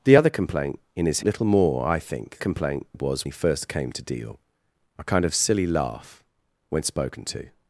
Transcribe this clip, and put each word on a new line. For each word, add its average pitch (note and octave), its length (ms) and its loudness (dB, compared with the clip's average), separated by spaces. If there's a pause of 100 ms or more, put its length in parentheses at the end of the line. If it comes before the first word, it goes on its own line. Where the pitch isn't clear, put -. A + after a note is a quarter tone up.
The C3 120 10
other D#3 160 8
complaint, D2+ 500 -4 (160)
in E2+ 100 0
his D2+ 180 0
little G#2 220 0
more, E2+ 420 4
I E2 100 2
think, - 440 -8
complaint D2+ 540 -4
it - 100 -14
was C#2 260 -4
he C#2 60 -6
first - 360 0
came C2 240 -4
to - 100 -12
Deal; A1+ 380 -10 (580)
a - 60 -14
kind F2+ 200 2
of E2 120 0
silly G2 320 0
laugh, C2 560 -4 (460)
when D#2 120 -2
spoken - 440 -6
to. - 260 -10 (180)